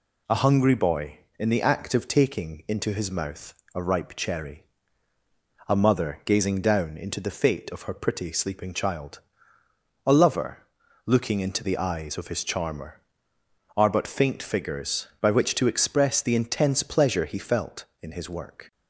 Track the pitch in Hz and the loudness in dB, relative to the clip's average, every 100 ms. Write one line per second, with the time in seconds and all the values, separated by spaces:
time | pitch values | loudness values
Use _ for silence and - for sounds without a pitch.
0 | _ _ - 110 139 139 131 120 92 78 | _ _ -2 2 6 6 4 4 2 2
1 | 73 - _ _ 113 113 123 143 - 123 | -4 -12 _ _ 0 2 2 0 0 -2
2 | - 147 135 - 80 78 - 107 110 101 | 2 2 2 0 -8 -10 -6 -4 -2 -4
3 | 98 92 76 73 - _ _ 90 87 92 | -4 -4 -6 -8 -18 _ _ -6 0 0
4 | 76 - - 85 73 76 _ _ _ _ | -2 -8 -6 -4 -6 -14 _ _ _ _
5 | _ _ _ _ _ _ - 98 107 90 | _ _ _ _ _ _ 0 4 4 4
6 | 78 76 - 104 95 95 107 104 80 78 | -2 -4 2 2 2 0 2 2 0 -6
7 | 98 104 95 - 131 90 - 90 - - | -8 -6 -6 0 0 0 -6 -10 -8 -4
8 | - - 87 - 98 95 92 87 98 85 | -4 -4 -6 -4 -6 -6 -8 -4 -4 -4
9 | 71 - _ _ _ _ _ _ _ _ | -10 -16 _ _ _ _ _ _ _ _
10 | - 143 170 90 69 - _ _ _ _ | 4 6 6 4 -6 -10 _ _ _ _
11 | - 120 - 101 95 - 98 90 92 82 | 2 2 2 -2 -2 -2 -2 -2 -2 -4
12 | 78 - - 85 - 92 82 73 67 - | -6 -10 -6 -8 -4 -4 -4 -6 -12 -16
13 | _ _ _ _ _ _ _ - 107 98 | _ _ _ _ _ _ _ 2 2 2
14 | - - 135 - - 101 85 71 71 - | -4 0 0 0 -6 -6 -4 -8 -6 -8
15 | - _ 107 107 - - 123 - - 147 | -8 _ 2 4 0 0 0 2 0 2
16 | 139 - - 117 117 - 147 135 - - | 2 0 0 0 -2 0 2 2 0 2
17 | 139 92 78 95 - 117 82 - - _ | 2 2 -2 -6 -2 -2 -2 -12 -20 _
18 | 82 87 85 85 - - - _ | -10 -10 -8 -10 -10 -16 -20 _